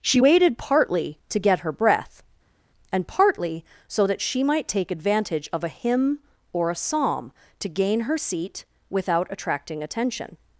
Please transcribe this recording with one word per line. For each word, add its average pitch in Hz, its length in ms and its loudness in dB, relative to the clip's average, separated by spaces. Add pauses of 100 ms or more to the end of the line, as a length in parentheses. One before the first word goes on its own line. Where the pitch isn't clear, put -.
She - 180 2
waited 294 440 6
partly 180 600 0 (120)
to 214 80 -2
get 190 220 4
her 160 120 -4
breath, - 500 0 (680)
and 190 160 -2
partly 175 560 0 (240)
so 202 180 2
that 190 140 0
she 254 240 -2
might 294 240 0
take 190 240 -2
advantage 175 640 -2
of 160 100 -4
a 160 60 -4
hymn 262 500 0 (320)
or 170 180 0
a 175 60 -4
psalm 151 560 -2 (280)
to - 80 -6
gain 196 340 0
her 277 160 -2
seat 180 500 -6 (240)
without 185 400 0
attracting 151 540 -6
attention. 226 540 -6 (220)